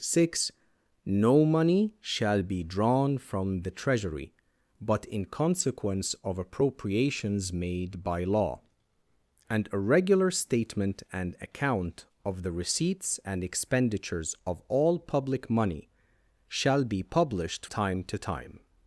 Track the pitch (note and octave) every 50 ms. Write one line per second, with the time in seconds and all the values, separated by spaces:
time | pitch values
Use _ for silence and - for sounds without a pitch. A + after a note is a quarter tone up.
0 | - - - E3+ E3+ E3 - - - - - _ _ _ _ _ _ _ _ _
1 | _ G2+ G2 G2+ G#2+ A#2 C3+ D3+ D#3 D#3 D#3 D#3+ E3 E3+ F3 G3 G#3+ G#3+ _ _
2 | - - - - A#2 G#2 G#2 G2+ F#2 F#2 G2 F2+ E2+ E2 F#2 G2 G#2+ A#2 B2+ C3+
3 | C#3 C#3 C#3 B2+ - - - G2 F#2+ G2 F#2+ F2+ F2 F#2+ - - - C#3 C3 A#2
4 | G2+ F2 D2+ C#2+ C#2+ - _ _ _ _ _ _ _ _ _ _ G#2+ G#2+ G#2+ G#2
5 | - - - G#2+ F#2 - - - D3+ E3+ F3+ - - C3+ - - - G2+ F#2+ G2
6 | F#2 - - - - G2+ F#2 F#2 F2+ - - - C#3 C#3 - - - G#2 G2 A2
7 | C3+ C#3+ C#3 - - G#2 G2+ G2+ F#2+ F#2 F2 F2 F2 F2+ F2+ F2+ F2+ F2+ F#2+ F2+
8 | F2+ F#2 F2 F2 F2+ F#2 G2+ G#2+ G2 D2+ B1 - _ _ _ _ _ _ _ _
9 | _ _ _ _ _ _ _ _ _ _ A#2 G#2+ G2+ - - G2+ G2 G#2 C#3 F3+
10 | F#3 F#3 G3 F#3+ F#3 F#3 F3+ - - _ C3 A#2 A2+ - - G#2 G2 G2 F#2+ -
11 | - _ - F#2 F#2 F2+ - - - - - - C#3 C#3 B2 G2 F2+ F2 - -
12 | - _ _ _ _ G2+ F#2+ F#2+ F2+ F#2 E2+ F2 F2 - - - D#3+ F3 F#3+ F#3
13 | - - - - _ G2 G2 F#2 F2+ F2+ - - - _ C3 B2+ B2+ A#2 G#2+ G2
14 | - - - E2+ D#2+ D#2 - _ _ F#2 F2 - _ _ B2 C3+ D3+ E3 F3 E3+
15 | - - - C#3+ C3+ C3 C3+ B2+ - - A2+ A2+ A2 G2 D#2+ D2 - _ _ _
16 | _ _ _ _ _ _ _ _ _ _ - - - C#3 C3+ C#3+ C3+ A2+ G#2 F#2
17 | F#2 _ - E3 E3+ C#3+ G#2+ F2+ E2 E2+ - - - - - A2+ G#2 F#2+ F#2 F#2
18 | F2+ - - G2 - - E2+ - - D2+ D2+ - _ _ _ _ _